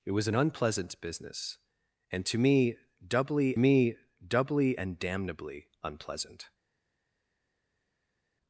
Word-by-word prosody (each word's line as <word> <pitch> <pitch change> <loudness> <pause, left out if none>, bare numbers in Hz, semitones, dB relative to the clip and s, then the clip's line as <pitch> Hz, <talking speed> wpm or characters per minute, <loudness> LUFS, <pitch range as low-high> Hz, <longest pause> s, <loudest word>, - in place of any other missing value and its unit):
It - - -6
was 105 +2 0
an 110 - +1
unpleasant 115 - 0
business, 85 -1 -8 0.5
and 90 0 -4
to 115 - 0
me 130 -2 +5 0.3
doubly 135 +4 +1
me 130 -2 +6 0.3
doubly 130 +4 +2
and 95 -2 -6
damnably 90 -1 -6 0.2
unpleasant." 75 -1 -8
115 Hz, 100 wpm, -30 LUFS, 95-130 Hz, 0.5 s, me